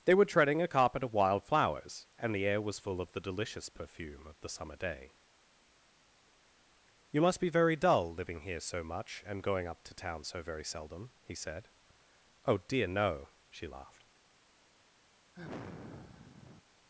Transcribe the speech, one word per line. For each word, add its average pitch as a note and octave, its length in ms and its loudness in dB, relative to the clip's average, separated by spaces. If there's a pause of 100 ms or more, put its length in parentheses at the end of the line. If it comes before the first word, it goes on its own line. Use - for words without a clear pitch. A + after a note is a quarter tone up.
They F3 100 8
were G3+ 100 8
treading D3+ 360 4
a F3 60 2
carpet C3+ 360 4
of A#2+ 100 -6
wild G2+ 320 6
flowers, F2+ 600 0 (100)
and A2+ 160 -2
the G2 120 0
air G2+ 140 2
was G#2 200 -4
full F#2 220 -4
of F2 100 -6
the F#2+ 100 -8
delicious F#2+ 480 -6
perfume D2+ 560 -14
of D#2 160 -18
the F#2+ 80 -10
summer D#2+ 260 -10
day. C#2+ 360 -6 (2000)
"You D3 100 4
must F3 180 4
be F3+ 100 0
very E3 260 4
dull, C3+ 360 4
living F2 300 -6
here E2 200 -6
so F2 220 -4
much, E2 440 -8
and G2 160 -6
going F#2 240 0
up E2 160 -10
to - 100 -18
town E2 300 -8
so - 180 -8
very D#2 220 -8
seldom," E2 480 -10 (100)
he - 140 -12
said. E2 340 -10 (760)
"Oh G#2+ 140 2
dear A#2+ 280 -2
no!" F2+ 440 0 (220)
she - 160 -12
laughed. C2+ 380 -16 (2750)